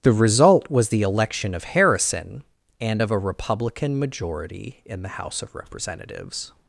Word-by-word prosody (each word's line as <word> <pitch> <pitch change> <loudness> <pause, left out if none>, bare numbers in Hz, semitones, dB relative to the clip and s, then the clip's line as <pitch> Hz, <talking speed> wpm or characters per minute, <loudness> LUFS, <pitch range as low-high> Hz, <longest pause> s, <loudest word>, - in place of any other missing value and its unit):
The 130 - +7
result 115 - +6
was 120 -5 +2
the 110 -2 +1
election 105 0 -1
of 85 - -8
Harrison - - +2 0.4
and 110 -1 -1
of 110 0 -1
a 105 - +2
Republican 115 +8 -4
majority 135 -12 -8
in 95 - -11
the 95 0 -10
House - - -6
of - - -14
Representatives. - - -10
110 Hz, 155 wpm, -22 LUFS, 100-125 Hz, 0.4 s, The